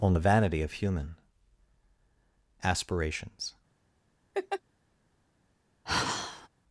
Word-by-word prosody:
ON 95 -3 +6
THE 85 - +5
VANITY 100 -3 +6
OF 80 0 -2
HUMAN 80 -6 -2 1.5
ASPIRATIONS. 80 -4 -1
85 Hz, 55 wpm, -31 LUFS, 80-100 Hz, 1.5 s, ON